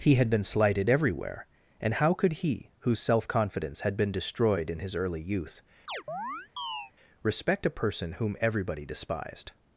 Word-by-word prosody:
He 145 -2 +8
had 125 -3 +4
been 110 -3 +4
slighted 100 +1 +4
everywhere, 135 +2 +2 0.3
and 110 - 0
how 155 +8 +4
could 185 -5 +1
he, 140 - -2
whose 120 -3 +1
self 115 -2 +3
confidence 90 - -1
had 105 -1 0
been 100 0 +1
destroyed 95 -2 +1
in 85 - -6
his 95 +4 -5
early 85 -4 -2
youth, 95 -1 -5 1.6
respect - - +2
a - - +3
person 85 - -2
whom 105 0 -2
everybody 100 -10 -1
despised? - - -5
105 Hz, 155 wpm, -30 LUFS, 95-120 Hz, 1.6 s, He